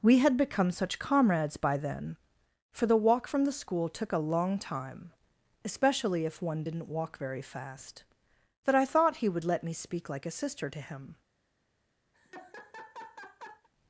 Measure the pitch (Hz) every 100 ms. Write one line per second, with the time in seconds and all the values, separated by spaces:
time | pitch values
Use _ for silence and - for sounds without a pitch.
0 | 214 254 285 254 285 - 180 - 190 -
1 | - 277 233 170 151 - 147 143 147 139
2 | 151 160 _ _ _ _ _ - 220 226
3 | 220 240 - 285 277 269 - 175 165 -
4 | - 175 156 165 180 196 - 139 131 -
5 | 170 _ _ _ _ _ 202 - 269 269
6 | 208 175 160 - 170 156 156 165 - 156
7 | 160 - 135 131 - 131 135 131 - -
8 | _ _ _ _ _ _ - 269 269 311
9 | 330 - 220 170 165 175 165 160 - 175
10 | - 143 165 - 285 - 143 151 131 139
11 | 135 - _ _ _ _ _ _ _ _
12 | _ _ _ 359 370 427 427 - 440 466
13 | 453 - 381 392 440 427 _ _